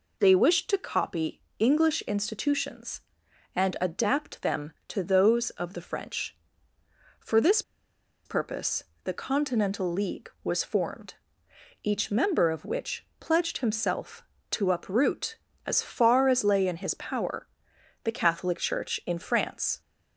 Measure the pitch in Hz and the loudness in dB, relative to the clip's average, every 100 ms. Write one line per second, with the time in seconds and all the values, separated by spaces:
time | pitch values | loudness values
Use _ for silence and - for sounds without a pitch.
0 | _ _ 196 185 262 - - 392 - 180 | _ _ 6 6 6 2 -2 -4 -2 -4
1 | - 165 160 - _ _ 233 302 320 - | -2 -4 -4 -6 _ _ 2 4 4 0
2 | - 202 - 208 - 285 - - - - | -4 -4 -4 -4 -2 -2 -4 -10 -14 -16
3 | _ _ _ _ _ - 190 - 202 160 | _ _ _ _ _ -2 -2 0 -4 0
4 | 208 277 - - 170 147 147 _ - - | 0 0 -4 -4 -2 -2 -6 _ -8 -6
5 | 175 190 202 233 226 - 175 175 - - | 2 4 6 4 -2 -6 -8 -8 -8 -8
6 | - - - _ _ _ _ _ _ _ | -6 -8 -8 _ _ _ _ _ _ _
7 | _ _ - 220 285 440 - _ _ _ | _ _ 2 4 4 2 -2 _ _ _
8 | _ _ _ - - - - - - _ | _ _ _ -4 -2 -6 -4 -6 -10 _
9 | - 180 - 277 285 233 196 196 180 175 | -8 -8 -2 -2 0 0 0 -2 -2 0
10 | 202 - - _ 175 175 - 202 170 - | -2 -4 -10 _ -4 -4 0 0 0 -6
11 | 214 - _ _ _ - - _ 208 208 | -16 -20 _ _ _ -20 -20 _ -2 -2
12 | - 208 392 269 170 160 - 151 - - | 0 0 2 2 2 0 -4 -4 -4 -10
13 | _ _ - 330 339 - 226 220 196 180 | _ _ 0 0 0 -2 -2 -2 -2 -4
14 | - - _ _ _ - 185 175 - 196 | -8 -18 _ _ _ -2 0 0 0 2
15 | 277 - - - _ _ - - - - | 2 0 -8 -12 _ _ -4 -4 -4 2
16 | 233 254 269 254 208 196 190 165 208 - | 4 6 4 2 2 2 0 -2 -6 -6
17 | - 254 202 - - _ _ _ _ _ | -6 -4 -4 -6 -12 _ _ _ _ _
18 | - - 233 165 180 175 - - - - | -6 2 0 2 -4 -2 -2 -4 -4 -6
19 | - 170 - 226 - - - - _ _ | -4 -6 0 -2 -2 -6 -8 -8 _ _
20 | _ | _